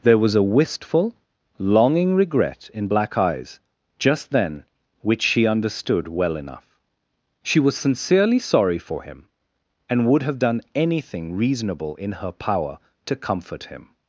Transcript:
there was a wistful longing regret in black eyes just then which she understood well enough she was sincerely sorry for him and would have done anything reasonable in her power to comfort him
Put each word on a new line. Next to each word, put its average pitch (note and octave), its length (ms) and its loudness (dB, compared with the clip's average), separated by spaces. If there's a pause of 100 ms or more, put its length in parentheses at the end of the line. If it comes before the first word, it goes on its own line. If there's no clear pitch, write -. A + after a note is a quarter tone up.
there A#2 140 6
was G#2+ 160 2
a G#2+ 80 4
wistful D#3+ 720 0 (460)
longing C3 560 2
regret D3 580 -2
in G#2 140 -4
black G#2+ 320 0
eyes D2+ 400 -2 (400)
just D3 320 0
then E2 320 -2 (380)
which A2 200 0
she - 240 0
understood G#2+ 640 -2
well E2+ 280 -2
enough C#2 300 -12 (760)
she - 160 0
was C#3 180 2
sincerely G3 640 2
sorry F#2+ 400 2
for - 240 -10
him C#2 220 -18 (600)
and A#2+ 200 0
would C#3+ 160 4
have C#3 160 -6
done A#2 220 0 (120)
anything C#3 600 -4
reasonable G2 640 -2
in G2 160 -6
her F#2 180 -8
power E2 480 -4 (240)
to C3+ 120 -4
comfort - 480 -6
him B1+ 260 -18 (200)